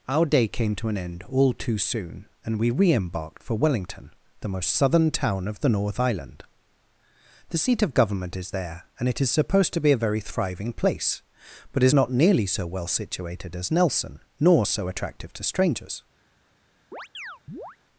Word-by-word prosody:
Our 150 +6 +1
day 140 -7 +2
came 105 0 -4
to 115 - -6
an 105 -2 -3
end 90 -1 -9
all 135 -1 +2
too 115 -2 -4
soon, 100 0 +2 0.2
and 110 -1 -5
we 120 +2 0
re 175 +8 +2
embarked 85 - -5
for 115 - -4
Wellington, 115 - -3 0.3
the 105 - -8
most 95 -2 +2
southern 160 +3 +3
town 100 -11 -2
of 105 -1 -8
the 145 - 0
North 105 0 -2
Island. 125 -8 -4 1.1
The 165 - +2
seat 240 +3 +4
of 175 -10 -2
government 100 -8 -1
is 95 -1 -7
there, 90 -3 -8
and 125 - -3
it 125 +2 -3
is 135 - +5
supposed 185 +7 +4
to 170 - -2
be 150 - +4
a 120 -5 +1
very 110 0 -2
thriving 105 +1 -6
place, - - +1 0.5
but 135 - -1
is 130 +3 +6
not 135 -3 +2
nearly 135 - +2
so 95 -1 +2
well 85 0 -8
situated 90 0 0
as 90 +1 -2
Nelson 170 -3 +2 0.2
nor 175 +1 +5
so 100 -6 +4
attractive 90 - -9
to - - -11
strangers. - - 0
115 Hz, 175 wpm, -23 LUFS, 95-135 Hz, 1.1 s, is